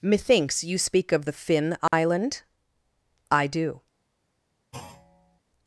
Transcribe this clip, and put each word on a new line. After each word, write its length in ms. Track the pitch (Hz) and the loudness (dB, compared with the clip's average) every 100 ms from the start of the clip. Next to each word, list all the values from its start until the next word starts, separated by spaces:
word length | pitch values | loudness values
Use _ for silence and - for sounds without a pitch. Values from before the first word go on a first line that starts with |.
Methinks 600 | 185 208 - 233 139 - | 2 0 4 2 4 -4
you 160 | 165 180 | -4 -4
speak 320 | - 185 185 | 0 0 2
of 160 | 160 147 | -2 -2
the 80 | |
Finn 440 | - - 156 156 170 | -8 0 0 2 -2
Island? 640 | 160 165 165 175 240 - _ _ _ _ _ _ _ _ _ | 0 2 2 0 -2 -6 _ _ _ _ _ _ _ _ _
I 180 | 147 143 | 0 0
do. 340 | 160 160 127 _ _ _ _ _ _ _ _ _ - - - _ _ _ _ _ _ | -2 -4 -6 _ _ _ _ _ _ _ _ _ -20 -20 -20 _ _ _ _ _ _